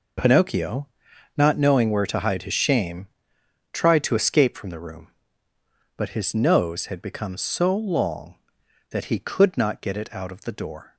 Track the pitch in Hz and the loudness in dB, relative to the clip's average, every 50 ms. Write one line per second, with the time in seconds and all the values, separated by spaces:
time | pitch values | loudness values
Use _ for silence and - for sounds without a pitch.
0 | _ _ _ - - 123 123 160 185 - - 92 80 85 104 139 143 _ _ _ | _ _ _ 2 4 6 6 6 4 2 -2 -4 -4 -4 -6 -8 -8 _ _ _
1 | _ _ - - _ _ _ 143 147 151 - 147 143 143 139 127 117 110 107 104 | _ _ -20 -20 _ _ _ 2 4 4 4 4 4 4 4 4 4 2 2 0
2 | 101 - - 98 85 110 98 92 - 90 - - - - 139 123 95 87 85 90 | 0 0 -2 -2 0 -2 -2 -2 -4 -6 -4 -2 0 0 2 0 0 -2 -6 -10
3 | 95 _ _ _ _ _ _ _ _ _ _ _ _ _ - - - - 165 156 | -12 _ _ _ _ _ _ _ _ _ _ _ _ _ -6 2 2 4 4 4
4 | - - 127 110 - - - 156 139 120 _ - - 95 85 80 85 80 78 82 | 2 0 -2 0 0 2 4 4 2 2 _ -6 -10 -10 -8 -8 -10 -10 -12 -14
5 | 82 _ _ _ _ _ _ _ _ _ _ _ _ _ _ _ _ _ _ - | -18 _ _ _ _ _ _ _ _ _ _ _ _ _ _ _ _ _ _ -4
6 | 107 - - 110 98 - - 110 117 160 185 135 90 85 85 - - - 98 87 | -4 -2 -2 -4 -4 -2 -2 2 4 4 4 4 2 0 -6 -8 -8 -8 -8 -8
7 | - 101 - - 110 98 92 - - - - - 175 185 190 208 220 202 175 139 | -8 -10 -8 -6 -8 -6 -6 -8 -8 -8 -2 0 0 0 0 -2 -2 -2 0 0
8 | 104 85 78 - - - - _ _ _ _ _ _ _ _ _ _ _ - 104 | 0 0 -2 -6 -12 -16 -20 _ _ _ _ _ _ _ _ _ _ _ -6 -6
9 | - - 117 101 _ - - - 196 190 - 143 113 107 - _ - 104 95 104 | -2 -2 -4 -4 _ -8 4 4 4 4 4 -2 -2 -2 -2 _ -6 -6 -4 -4
10 | 107 - - 98 95 90 95 92 - 123 107 - 95 80 76 73 - - _ | -6 -8 -8 -8 -8 -8 -10 -8 -8 -10 -8 -6 -8 -8 -8 -12 -16 -20 _